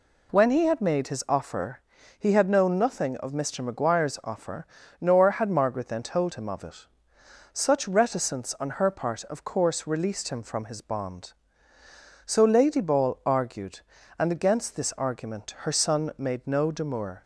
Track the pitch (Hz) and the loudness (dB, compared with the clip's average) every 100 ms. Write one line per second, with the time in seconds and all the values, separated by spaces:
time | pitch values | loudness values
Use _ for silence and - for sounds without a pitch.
0 | _ _ _ 190 233 277 330 320 190 147 | _ _ _ 4 6 4 4 2 2 0
1 | 131 135 - 139 - 104 110 131 _ _ | -2 -6 0 -2 0 -4 -4 -8 _ _
2 | - _ 208 208 190 202 185 180 247 - | -20 _ 2 4 4 4 4 2 0 0
3 | 143 131 135 147 147 - 123 110 151 170 | -4 -4 -6 -4 -4 -6 -8 -2 0 2
4 | 151 - 110 107 - 101 - - - _ | 0 -4 -10 -10 -10 -12 -12 -20 -20 _
5 | 170 185 190 - 214 165 131 117 127 113 | 4 6 6 2 0 2 0 -2 -6 -8
6 | 117 175 180 - 104 92 82 - - _ | -4 -2 -2 -4 -8 -8 -10 -16 -20 _
7 | _ _ - - - - - 285 - 190 | _ _ -20 -20 -14 -4 0 0 2 2
8 | 233 185 - 135 120 - 139 - 196 190 | 2 0 -4 -4 -8 -6 -6 0 -2 0
9 | 123 113 - 151 - 196 170 160 - 156 | -4 -4 -10 -12 -6 2 2 0 -4 -2
10 | 185 196 - 123 - 113 110 107 - 110 | -2 -4 -8 -8 -6 -8 -8 -14 -6 -6
11 | 95 90 - _ _ _ _ _ - - | -6 -10 -18 _ _ _ _ _ -20 -20
12 | - - - - 220 220 285 294 170 143 | -20 -20 -2 4 6 6 4 2 2 2
13 | 131 - - 131 120 - 95 - _ - | 2 0 0 0 0 -6 -10 -12 _ -20
14 | - - 165 165 185 226 - - - - | -20 -2 -2 2 2 2 -2 -6 -6 -2
15 | 131 117 113 110 - - - 147 - 151 | -4 -4 -8 -10 -12 -8 -4 -2 0 0
16 | 156 - 131 123 139 139 156 160 151 120 | -2 -4 -4 -4 -2 0 0 -2 -6 -4
17 | 101 92 | -6 -10